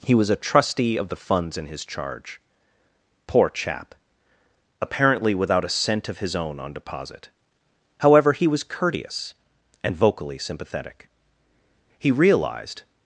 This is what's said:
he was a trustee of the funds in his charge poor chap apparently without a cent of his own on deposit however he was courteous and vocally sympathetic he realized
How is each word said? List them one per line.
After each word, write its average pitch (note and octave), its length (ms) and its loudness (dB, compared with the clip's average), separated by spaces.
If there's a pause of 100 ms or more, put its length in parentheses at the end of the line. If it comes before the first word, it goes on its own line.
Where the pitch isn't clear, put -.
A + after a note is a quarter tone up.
he B2 120 4
was G#2+ 160 4
a G2+ 40 4
trustee - 600 0
of G2 120 -4
the F2+ 60 -6
funds E2+ 420 -2
in D#2 100 -8
his D2+ 180 -12
charge - 540 -10 (880)
poor G2+ 220 4
chap - 460 -8 (840)
apparently A2+ 520 0
without F#2 300 0
a F2 60 -8
cent - 400 -4
of F#2+ 80 -10
his F#2 180 -6
own D#2 240 -6
on C#2 140 -10
deposit - 560 -12 (720)
however D3 340 8
he E3+ 120 0
was D3+ 160 2
courteous - 760 -6 (460)
and - 140 -2
vocally D#2+ 420 2
sympathetic - 720 -10 (920)
he C#3+ 140 2
realized F#2 720 0 (240)